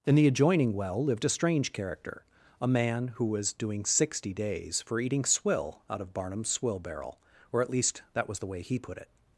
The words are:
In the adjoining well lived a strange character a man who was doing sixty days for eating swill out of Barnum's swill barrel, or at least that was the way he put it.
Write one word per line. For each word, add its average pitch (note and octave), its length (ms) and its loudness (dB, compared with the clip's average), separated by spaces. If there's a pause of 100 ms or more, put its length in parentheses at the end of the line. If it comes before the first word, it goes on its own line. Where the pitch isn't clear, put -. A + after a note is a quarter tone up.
In C#3+ 120 6
the D3+ 100 8
adjoining C#3 480 6
well G2 300 -2
lived C#3 220 0
a C#3 40 4
strange E3 440 2
character - 520 -6 (340)
a B2 80 0
man A#2+ 480 2
who A#2 100 0
was G#2 280 -2
doing G#2 320 -4
sixty - 480 0
days F#2 480 -4
for A#2 180 -4
eating B2+ 260 0
swill G2 640 0
out G#2 120 -4
of F#2 120 -10
Barnum's F#2+ 360 -4
swill G#2+ 300 -2
barrel, D2+ 400 -8 (340)
or A#2+ 100 2
at B2 80 -2
least B2+ 320 0 (100)
that A2+ 160 -2
was G#2+ 100 -6
the G2+ 80 -6
way F#2 160 -8
he B2+ 160 -4
put - 200 -10
it. - 100 -16 (280)